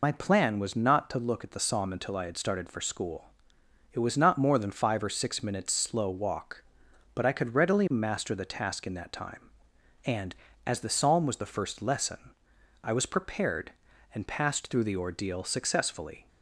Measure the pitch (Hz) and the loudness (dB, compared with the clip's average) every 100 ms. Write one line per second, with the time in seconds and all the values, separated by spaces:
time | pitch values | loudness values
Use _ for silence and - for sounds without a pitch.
0 | 147 143 - 208 139 104 98 117 120 147 | 2 0 4 4 6 2 -2 2 4 4
1 | - 127 120 113 - - - 110 98 95 | 2 -4 -2 -2 -4 -4 0 0 0 -4
2 | - 98 87 87 - 92 87 87 - - | -4 -4 -4 -4 -2 -2 -4 -6 -6 -4
3 | 90 78 - _ _ _ _ _ - 123 | -6 -6 -12 _ _ _ _ _ -6 0
4 | 117 143 170 139 135 135 101 - 113 110 | 2 6 4 6 4 4 2 0 0 2
5 | 101 - 127 - 107 98 - - - 117 | -2 -4 -4 -4 -4 -4 -2 -2 0 0
6 | 101 92 101 80 - - _ _ - - | -2 -2 -2 -2 -6 -18 _ _ -20 -20
7 | - - 127 139 120 123 170 202 196 120 | -8 0 2 2 0 4 4 4 4 2
8 | 110 104 - 98 92 - 101 - - 90 | 2 -2 -4 -4 -4 -4 -4 -4 -6 -8
9 | 85 - 92 - - - - _ _ _ | -8 -10 -10 -12 -20 -20 -20 _ _ _
10 | - 113 92 - - - - 123 110 - | -4 -2 -4 -10 -20 -8 -4 -2 -2 2
11 | 143 170 147 110 101 - 95 - 104 135 | 4 4 4 -2 -4 -4 -4 -4 -2 0
12 | - - - _ _ _ _ _ - 117 | -2 -6 -16 _ _ _ _ _ -2 -2
13 | - 185 - - 170 82 - _ _ - | 0 -4 -4 -4 -2 -2 -8 _ _ -20
14 | _ 120 - - 147 - - 127 107 95 | _ -8 -6 0 0 0 -2 0 0 0
15 | 90 87 98 90 - 127 - 170 - - | -4 -4 -4 -4 -4 -4 0 0 0 -6
16 | 78 76 _ _ | -12 -12 _ _